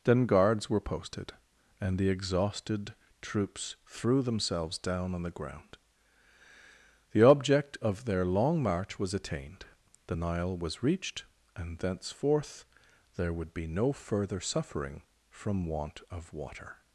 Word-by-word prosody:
Then 125 0 +6
guards 105 +1 +5
were 105 -3 +2
posted, - - -8 0.5
and 95 -2 -1
the 95 0 +2
exhausted 100 +3 -1 0.3
troops 100 -3 -3
threw 130 +4 +2
themselves 95 -8 -1
down 90 0 -3
on 85 -1 -5
the 85 - -4
ground. - - -12 1.3
The 110 - +7
object 140 +1 +7
of 110 +2 -2
their 95 -5 +1
long 135 - +3
march 100 -1 -1
was 100 -1 -3
attained, 85 -2 -7 0.4
the 90 - -4
Nile 85 +2 -2
was 85 +1 -6
reached, 175 +8 0 0.3
and 85 -1 -9
thenceforth 140 - -1 0.5
there 85 -1 -2
would 85 -1 -7
be 85 -2 -6
no 110 - +1
further 100 -6 -3
suffering 80 - -4 0.3
from 95 -4 -4
want 75 -2 -6
of 85 -2 -13
water. - - -12
95 Hz, 135 wpm, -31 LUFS, 85-115 Hz, 1.3 s, The